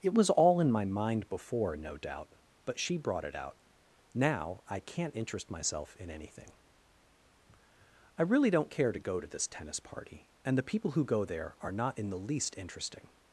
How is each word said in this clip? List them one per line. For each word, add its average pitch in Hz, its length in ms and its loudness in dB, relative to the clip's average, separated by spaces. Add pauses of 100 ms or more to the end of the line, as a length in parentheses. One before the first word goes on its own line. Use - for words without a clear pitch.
It 185 140 0
was 220 140 8
all 175 300 8
in 156 120 6
my 107 140 4
mind 104 440 0
before, 95 480 -2
no 76 180 -8
doubt; 73 360 -10 (340)
but - 140 -4
she - 180 -2
brought 92 280 -2
it 73 100 -6
out. 69 220 -8 (560)
Now 107 560 0
I 98 100 -4
can't - 360 -6
interest 110 360 -6
myself 80 460 -6
in 87 120 -12
anything. 78 420 -14 (1700)
I 165 60 2
really 240 260 6
don't 165 200 4
care 131 220 2
to - 80 -4
go 92 220 -2
to 82 80 -10
this - 180 -4
tennis - 320 -10
party, - 520 -14 (140)
and 131 140 2
the 131 40 2
people 208 300 -2
who 151 120 2
go 110 200 2
there 82 380 -6
are - 100 -4
not 117 260 -2
in 104 120 -4
the 95 80 -4
least 117 400 -4
interesting. - 520 -12 (240)